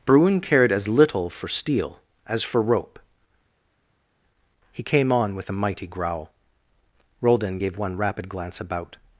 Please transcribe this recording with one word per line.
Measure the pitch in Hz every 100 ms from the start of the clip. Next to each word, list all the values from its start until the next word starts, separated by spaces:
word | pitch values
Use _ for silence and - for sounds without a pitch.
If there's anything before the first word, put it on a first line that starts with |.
Bruin | - 139 180 190
cared | - 139 123
as | 98 101
little | 117 147 98 87
for | - -
steel | - - 127 76 - _ _
as | - 113
for | - 120
rope. | 110 110 - - _ _ _ _ _ _ _ _ _ _ _ _ _ _ _ _ _
He | -
came | - 147 131
on | 123 107
with | 95 -
a | 98
mighty | 104 92 87
growl. | 90 85 85 78 _ _ _ _ _ _ _ _ _
Roldan | 120 120 101 92
gave | 98 92
one | 98 92
rapid | 104 - 92
glance | 95 87 -
about | 87 87 85 - _